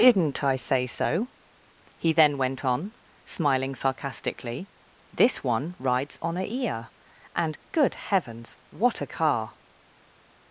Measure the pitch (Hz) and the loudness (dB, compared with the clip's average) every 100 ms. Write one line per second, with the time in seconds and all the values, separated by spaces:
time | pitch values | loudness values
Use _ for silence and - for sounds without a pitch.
0 | 247 202 156 131 139 135 - 131 127 - | 6 6 0 0 -2 -2 0 0 -2 -2
1 | 120 156 247 _ _ _ _ _ - _ | 0 0 -4 _ _ _ _ _ -20 _
2 | 165 160 151 143 131 135 135 127 196 - | 2 4 4 4 -2 0 0 0 -4 -12
3 | _ - - - 147 131 135 135 135 131 | _ -18 -6 0 2 2 0 0 -2 -2
4 | 139 - - - 120 123 196 _ _ _ | -8 -4 -6 -6 -8 -6 -10 _ _ _
5 | _ - 254 - 131 113 156 180 131 123 | _ 2 2 4 0 0 -2 -4 0 0
6 | 143 - 165 170 - 254 233 113 120 _ | -2 -6 -4 -4 -4 -2 -2 -4 -8 _
7 | - - - - 165 156 - 320 233 - | -20 -20 -8 -2 -2 -4 -4 0 0 0
8 | - - - 113 117 - _ - 233 - | -2 -2 -2 -10 -10 -12 _ -2 -2 0
9 | 143 - 160 120 110 - _ _ _ _ | -6 -2 0 0 -4 -12 _ _ _ _
10 | _ _ _ _ _ | _ _ _ _ _